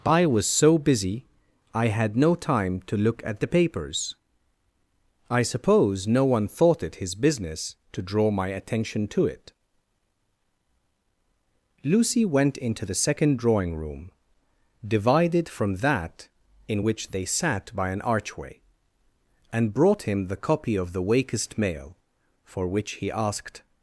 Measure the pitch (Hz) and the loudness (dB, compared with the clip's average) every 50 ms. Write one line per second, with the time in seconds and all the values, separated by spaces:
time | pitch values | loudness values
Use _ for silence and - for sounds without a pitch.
0 | - 147 156 170 180 160 123 104 98 - - - 156 151 165 160 143 156 135 110 | 2 4 4 4 4 4 4 2 2 2 2 4 6 6 6 6 4 2 2 2
1 | 95 92 101 123 _ _ _ _ _ _ _ _ _ _ - 113 117 117 101 113 | 0 -4 -6 -6 _ _ _ _ _ _ _ _ _ _ -2 0 0 0 2 0
2 | 113 110 104 120 147 165 175 170 - - 143 110 98 92 92 92 - - 110 101 | -2 0 2 2 2 2 2 0 -2 -2 0 0 0 0 -2 -4 -4 -4 -2 2
3 | 104 113 117 - - - 107 - - - - 175 175 160 - - 76 69 - - | 2 0 0 -2 -8 -10 -6 -6 -4 0 2 2 2 2 -2 -6 -10 -6 -8 -8
4 | - - - _ _ _ _ _ _ _ _ _ _ _ _ _ _ _ _ _ | -8 -8 -12 _ _ _ _ _ _ _ _ _ _ _ _ _ _ _ _ _
5 | _ _ _ _ _ _ 120 123 120 - - 120 - - 208 214 143 101 98 95 | _ _ _ _ _ _ 0 0 0 0 -2 -2 2 4 6 6 6 4 2 -2
6 | 92 104 113 127 135 135 127 110 104 98 - - 165 170 156 - 92 82 - - | 0 2 2 4 4 4 2 2 0 -2 0 4 4 4 4 2 -4 -10 -8 -8
7 | 98 90 90 101 123 156 156 120 92 80 78 - - - - _ _ _ - - | -8 -8 -4 0 0 0 0 0 -6 -8 -8 -10 -12 -12 -14 _ _ _ -10 -10
8 | 95 92 101 107 107 107 104 95 92 95 98 95 - - 123 113 113 - - 113 | -8 -2 0 2 2 2 2 0 -2 -4 -4 -8 -8 -4 -4 -4 -4 -4 -4 -4
9 | 104 104 - 196 165 92 - - _ - _ _ _ _ _ _ _ _ _ _ | -4 -2 0 0 0 0 -2 -6 _ -20 _ _ _ _ _ _ _ _ _ _
10 | _ _ _ _ _ _ _ _ _ _ _ _ _ _ _ _ _ _ _ _ | _ _ _ _ _ _ _ _ _ _ _ _ _ _ _ _ _ _ _ _
11 | _ _ _ _ _ _ _ _ _ _ _ _ _ _ _ _ - 135 180 226 | _ _ _ _ _ _ _ _ _ _ _ _ _ _ _ _ -2 2 2 2
12 | 233 - - 233 226 190 139 135 139 143 135 - 127 117 110 - - 95 113 - | 2 2 2 0 0 2 4 4 2 2 0 -2 -4 -4 -4 -4 -6 -6 -4 -2
13 | - 151 147 - 160 147 139 117 113 117 113 104 92 87 82 78 78 76 71 69 | 0 -2 0 2 2 2 2 2 2 2 2 2 2 -2 -4 -6 -8 -8 -10 -12
14 | 82 92 _ _ _ _ _ _ _ _ _ _ _ _ _ _ - 101 107 107 | -16 -20 _ _ _ _ _ _ _ _ _ _ _ _ _ _ -4 -2 -2 2
15 | 101 120 135 165 175 170 170 170 170 - - - 117 101 95 92 117 143 143 98 | 4 4 4 4 4 2 2 0 -2 -2 -4 -2 -2 -2 0 0 0 0 0 0
16 | 82 85 _ - - _ _ _ _ _ _ _ _ - 110 104 101 113 110 - | -4 -8 _ -18 -20 _ _ _ _ _ _ _ _ -4 -4 0 0 0 -2 -2
17 | - - - 95 92 - - - - 160 117 95 - - 117 98 92 92 95 101 | -6 -8 -6 -6 -4 -4 -4 -2 -2 -2 -2 -2 -6 -8 -6 -4 -4 -2 -4 -4
18 | - 120 117 107 - - - - 69 65 - _ _ _ _ _ _ _ _ _ | -2 -2 -2 -2 -4 -6 -12 -12 -14 -14 -16 _ _ _ _ _ _ _ _ _
19 | _ _ _ _ _ _ _ _ _ _ - 117 117 107 101 123 160 196 208 202 | _ _ _ _ _ _ _ _ _ _ -2 -2 -2 0 2 2 4 4 2 0
20 | - - 101 98 95 90 98 - - - 156 - - 123 104 95 92 87 87 98 | -2 -2 -2 -2 -2 -4 -6 -6 -2 -2 -2 -2 0 -2 -2 -2 -2 -4 -4 -4
21 | 90 95 117 131 127 - - 110 - - - - 107 95 82 73 67 76 - _ | 0 2 2 0 0 -2 -6 -6 -6 -6 -4 -2 -2 -2 -2 -6 -12 -18 -20 _
22 | _ _ _ _ _ _ _ _ _ - - 98 92 90 92 107 104 - - - | _ _ _ _ _ _ _ _ _ -12 -6 -6 -4 -2 -2 -2 -4 -4 -10 -8
23 | 98 95 - 107 110 104 101 - - - - - _ _ _ _ | -6 -6 -4 -2 -4 -4 -4 -6 -12 -14 -20 -20 _ _ _ _